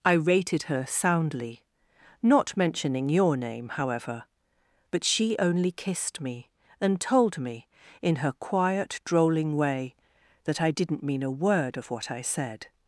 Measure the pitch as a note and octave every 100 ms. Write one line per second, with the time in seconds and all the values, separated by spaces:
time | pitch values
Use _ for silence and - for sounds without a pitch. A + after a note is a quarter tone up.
0 | F#3 F3 D#3 F#3 F3+ D#3 - C3+ C3 -
1 | F3+ E3+ D#3+ C3 A#2 A#2+ _ _ _ _
2 | - _ A3+ C#4 - - F3 - C#3+ C3
3 | C3+ E3 F#3 C3+ A#2+ A#2 A#2+ - C3+ A#2+
4 | - A#2 - _ _ _ _ _ _ F3
5 | - - A3 A3 F3 F3 F3+ - - F3
6 | - - C3+ A#2+ - _ _ _ G3 F#3+
7 | - C4 A#3 E3 B2 A#2 _ _ - -
8 | F3 D3+ C#3+ - - F#3+ F#3 F#3+ - -
9 | - E3+ E3 D#3+ D#3 D3 C#3+ C3+ B2+ _
10 | _ _ _ _ - D3+ D#3+ D3 F3 D3+
11 | C#3+ C#3 C3+ C3+ F#3+ F#3+ C3 B2 - A#2+
12 | - B2 - - C3 G#2+ - _